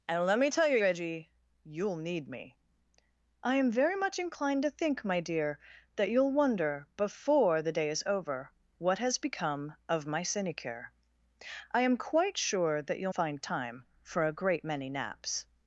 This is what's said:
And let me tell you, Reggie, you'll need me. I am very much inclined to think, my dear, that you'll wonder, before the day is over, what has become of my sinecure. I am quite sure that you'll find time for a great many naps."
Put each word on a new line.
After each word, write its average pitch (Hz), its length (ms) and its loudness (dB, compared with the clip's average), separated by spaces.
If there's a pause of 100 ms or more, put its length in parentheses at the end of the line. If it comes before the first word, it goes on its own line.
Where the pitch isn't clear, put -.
And 170 180 0
let 202 140 4
me 277 100 4
tell 311 180 2
you, 262 140 4
Reggie, 170 480 0 (340)
you'll 170 340 -4
need 160 300 -4
me. - 300 -14 (880)
I 254 140 2
am 269 120 4
very 269 260 2
much 392 220 -2
inclined 285 460 0
to 294 80 2
think, 294 340 -2
my 185 140 2
dear, 156 400 -2 (360)
that 202 140 2
you'll 262 220 4
wonder, 180 560 2 (100)
before 202 640 4
the 160 100 -2
day 160 160 0
is 151 200 -2
over, 147 440 -4 (280)
what 180 180 2
has 247 220 -2
become 151 560 -4 (120)
of 156 200 0
my 156 160 -2
sinecure. 139 680 -6 (800)
I 240 100 2
am 254 160 4
quite 349 420 0
sure 160 420 0
that 160 160 -4
you'll 190 160 -2
find 156 300 -2
time 127 420 -6 (180)
for 165 240 0
a 156 60 2
great 185 320 0
many 143 240 -4
naps." - 600 -6 (180)